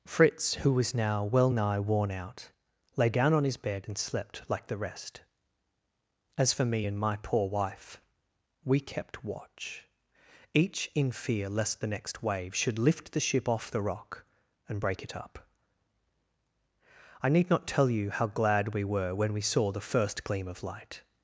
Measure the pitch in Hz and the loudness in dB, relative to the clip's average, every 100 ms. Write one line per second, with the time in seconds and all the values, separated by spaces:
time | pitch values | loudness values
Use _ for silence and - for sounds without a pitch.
0 | - - 160 - - - 139 127 120 123 | -8 6 6 6 -6 0 2 4 2 0
1 | 107 104 104 127 127 120 104 101 101 107 | 2 0 2 4 4 4 2 2 2 2
2 | 101 95 90 - - _ _ _ _ - | 2 -4 -8 -14 -20 _ _ _ _ 0
3 | 117 120 139 160 139 120 110 98 101 101 | 0 4 4 4 2 -2 -4 -4 -6 -8
4 | - 113 - - - 110 - 104 101 - | -4 -4 -6 -14 -6 -6 -4 -6 -6 -8
5 | - - _ _ _ _ _ _ _ _ | -16 -18 _ _ _ _ _ _ _ _
6 | _ _ _ - 131 - 123 113 104 101 | _ _ _ 0 0 2 0 0 -2 -2
7 | 107 104 - 117 98 101 98 98 - - | -2 -2 -2 0 0 -2 -2 -6 -18 -20
8 | _ _ _ _ _ _ 131 139 - - | _ _ _ _ _ _ 0 0 0 -10
9 | - - 107 - - - - - _ _ | -8 -12 -8 -10 -12 -14 -14 -14 _ _
10 | _ _ _ - - 147 190 - - 156 | _ _ _ -20 0 2 2 -2 -4 0
11 | 135 - - 110 98 104 107 - 113 98 | 0 0 -2 -2 0 0 -2 -2 -4 -4
12 | - - 110 98 92 - - 110 123 - | -8 -6 -2 -2 -4 -2 -2 2 2 2
13 | - 156 - 131 123 113 - 113 101 92 | -4 -4 0 0 0 -2 -2 -4 -2 -6
14 | - - _ _ _ _ - 104 104 92 | -10 -18 _ _ _ _ -8 -4 -2 -4
15 | - - - - _ _ _ _ _ _ | -8 -12 -12 -16 _ _ _ _ _ _
16 | _ _ _ _ _ _ _ _ _ - | _ _ _ _ _ _ _ _ _ -20
17 | - - 131 160 180 170 - - 135 110 | -20 -2 4 4 6 2 2 2 4 2
18 | 101 - 113 104 107 104 104 107 98 101 | -2 -2 -2 2 2 4 2 -2 0 0
19 | 92 95 107 104 101 135 101 104 - 127 | -2 0 0 0 0 2 0 -2 -2 0
20 | 101 - - 98 92 90 92 101 - - | 0 -4 -4 -4 -4 -8 -10 -10 -14 -18
21 | _ _ | _ _